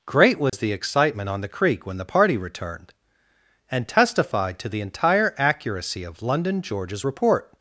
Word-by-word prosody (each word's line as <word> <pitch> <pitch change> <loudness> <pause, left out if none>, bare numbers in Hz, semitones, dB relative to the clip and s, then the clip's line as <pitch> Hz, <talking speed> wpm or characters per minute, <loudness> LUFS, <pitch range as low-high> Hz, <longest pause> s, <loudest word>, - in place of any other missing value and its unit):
Great 240 -9 +6
was 135 -3 0
the 110 -3 -2
excitement 105 - 0
on 100 0 -5
the 105 - -6
Creek - - 0
when 95 -1 -8
the 95 - -8
party 95 +5 +4
returned, 90 -3 -10 0.8
and 125 -3 -3
testified 165 - +2
to - - -7
the 105 -1 -5
entire 165 - +2
accuracy 110 -11 -1
of 85 +2 -14
London 170 +10 -1
George's 100 - -7
report. 230 - 0
110 Hz, 165 wpm, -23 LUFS, 95-150 Hz, 0.8 s, Great